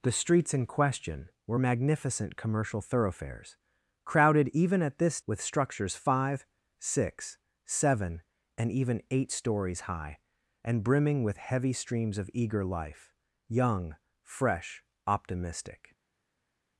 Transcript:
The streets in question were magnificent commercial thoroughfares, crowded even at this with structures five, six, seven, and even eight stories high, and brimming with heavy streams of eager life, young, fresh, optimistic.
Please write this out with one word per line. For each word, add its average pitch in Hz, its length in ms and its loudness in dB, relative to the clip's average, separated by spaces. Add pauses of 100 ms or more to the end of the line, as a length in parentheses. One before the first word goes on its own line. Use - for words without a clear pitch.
The 127 80 2
streets - 420 4
in 131 120 0
question 90 640 -2 (160)
were 120 140 0
magnificent 127 800 0
commercial 107 420 -2
thoroughfares, 87 800 -2 (480)
crowded 151 480 6
even 180 280 4
at 143 160 -2
this 165 280 2
with - 160 -2
structures - 540 -2
five, 135 500 0 (320)
six, - 580 -4 (300)
seven, 98 560 0 (340)
and 117 160 0
even 123 380 0
eight 131 200 0
stories 98 520 -2
high, 76 360 -8 (460)
and 117 180 0
brimming 143 420 2
with 101 120 0
heavy 131 380 -2
streams 113 440 -2
of 101 140 -6
eager 110 320 0
life, 82 480 -6 (360)
young, 110 480 0 (260)
fresh, - 600 -4 (240)
optimistic. 90 840 -4 (920)